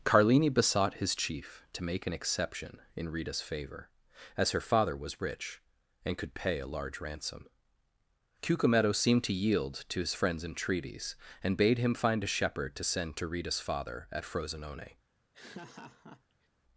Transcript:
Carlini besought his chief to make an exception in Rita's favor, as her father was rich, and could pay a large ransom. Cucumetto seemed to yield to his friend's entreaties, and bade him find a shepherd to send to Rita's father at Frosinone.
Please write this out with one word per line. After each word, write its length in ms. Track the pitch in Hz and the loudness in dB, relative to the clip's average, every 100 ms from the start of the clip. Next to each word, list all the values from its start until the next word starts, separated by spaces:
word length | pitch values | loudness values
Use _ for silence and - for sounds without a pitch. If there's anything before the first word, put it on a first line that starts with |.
Carlini 460 | - 107 104 135 156 | 8 8 10 8 6
besought 460 | 127 110 101 101 | 4 4 4 2
his 180 | - 95 | 0 -4
chief 500 | - - 76 - - _ | -2 -4 -6 -10 -20 _
to 100 | - | -8
make 240 | 87 92 - | -4 -4 -4
an 60 | |
exception 680 | 80 - - 85 - - - - | -4 -4 -2 -2 -4 -12 -14 -14
in 140 | - 82 | -8 -4
Rita's 320 | 80 80 - | -4 -4 -6
favor, 500 | - 76 71 82 - _ _ - - | -6 -6 -6 -12 -16 _ _ -20 -10
as 160 | - 98 | 0 0
her 100 | 87 | 0
father 360 | - 113 98 71 | 4 4 4 0
was 240 | 76 - | -8 -6
rich, 400 | - - - - _ _ _ _ | -6 -6 -10 -12 _ _ _ _
and 140 | 87 90 | -6 -4
could 160 | 78 | -6
pay 260 | - 98 80 | -2 -2 -2
a 80 | 67 | -4
large 320 | 73 69 - | -6 -6 -8
ransom. 460 | 76 76 - - - _ _ _ _ _ _ _ _ _ | -8 -8 -8 -10 -18 _ _ _ _ _ _ _ _ _
Cucumetto 520 | - 170 135 117 107 | 0 4 6 6 4
seemed 300 | 101 117 120 | 4 4 4
to 80 | - | 2
yield 520 | 92 107 95 69 69 - | 0 2 2 0 -6 -6
to 100 | 92 | -4
his 160 | 85 | -4
friend's 280 | - 95 82 | 0 0 0
entreaties, 720 | 82 - - 90 - - - - - - | -6 -6 -2 -2 -4 -10 -10 -12 -18 -6
and 120 | 92 | -2
bade 220 | 92 104 120 | 4 4 6
him 160 | 120 | 2
find 300 | 117 117 110 | 2 2 2
a 100 | 101 | 0
shepherd 420 | - 92 - 67 | 0 0 -2 -6
to 80 | - | -4
send 360 | - 92 82 78 | -2 -2 -4 -4
to 100 | 82 | -4
Rita's 320 | 87 82 - | -4 -4 -4
father 480 | - 73 71 62 - | -2 -4 -4 -8 -8
at 140 | 76 | -8
Frosinone. 680 | - 87 76 76 76 71 - - _ _ _ - - 175 165 - - _ - 160 _ _ _ _ _ | -4 -6 -4 -8 -8 -10 -12 -18 _ _ _ -20 -18 -16 -16 -18 -20 _ -20 -20 _ _ _ _ _